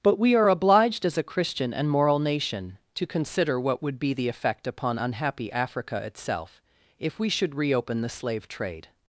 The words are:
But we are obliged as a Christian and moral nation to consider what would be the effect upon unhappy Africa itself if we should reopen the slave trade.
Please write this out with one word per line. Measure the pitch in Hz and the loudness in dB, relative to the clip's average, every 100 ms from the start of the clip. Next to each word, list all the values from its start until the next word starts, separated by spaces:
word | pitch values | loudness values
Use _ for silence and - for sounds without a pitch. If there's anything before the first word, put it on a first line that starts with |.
But | 202 214 | 4 4
we | 240 | 4
are | 240 214 | 6 6
obliged | 170 190 202 233 214 | 4 6 6 6 0
as | 175 156 | -2 -2
a | |
Christian | - - - - 123 | -2 -2 -2 -2 -4
and | - 147 | 0 2
moral | 143 147 147 | 4 4 4
nation | 151 147 - 104 92 92 _ | 2 0 -2 -6 -8 -14 _
to | - | -8
consider | 185 170 151 - 151 127 | -4 -2 -2 0 0 0
what | 131 127 | 0 -2
would | 151 131 | -4 -2
be | 139 | -2
the | 131 120 | 0 -2
effect | - 127 107 | 0 -2 -2
upon | 131 - 127 117 | -8 -4 -2 -2
unhappy | 123 110 147 - 113 | -4 -2 -4 -4 -6
Africa | 120 123 123 - 104 | -2 -2 -4 -4 -6
itself | 107 - - 92 80 _ _ _ _ _ | -6 -8 -6 -6 -6 _ _ _ _ _
if | 160 - | -8 -4
we | 220 | -4
should | - 180 | -2 -2
reopen | 139 147 127 120 113 | -2 0 0 0 -4
the | 117 | -4
slave | - 123 110 - | -6 -4 -6 -8
trade. | - 101 80 - _ | -8 -8 -8 -16 _